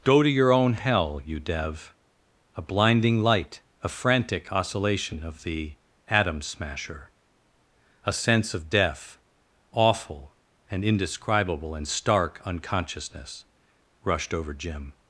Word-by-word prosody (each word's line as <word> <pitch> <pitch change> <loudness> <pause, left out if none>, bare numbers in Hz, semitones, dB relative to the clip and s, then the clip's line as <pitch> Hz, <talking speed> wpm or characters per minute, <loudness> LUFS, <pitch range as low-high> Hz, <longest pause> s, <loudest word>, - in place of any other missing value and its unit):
"Go 140 +3 +7
to 150 - +5
your 135 -2 +5
own 125 -1 +5
hell, 105 - 0
you 80 +1 -8
dev" 80 0 -6 0.6
A - - -8
blinding 115 +5 +4
light, 110 -5 +2 0.2
a - - -2
frantic 120 -7 +1
oscillation 95 -2 -1
of 80 -1 -12
the 80 -2 -6 0.3
Atom 90 -8 +3
Smasher, 75 - -9 0.9
a - - 0
sense 110 -2 +2
of 80 -2 -8
death, - - +1 0.5
awful 110 -11 +1 0.3
and 95 -1 -4
indescribable 95 -5 0
and 75 -1 -8
stark - - +1
unconsciousness 85 -3 -6 0.6
rushed - - -1
over 80 -3 -4
Jim. 70 -1 -10
95 Hz, 120 wpm, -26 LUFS, 80-115 Hz, 0.9 s, Go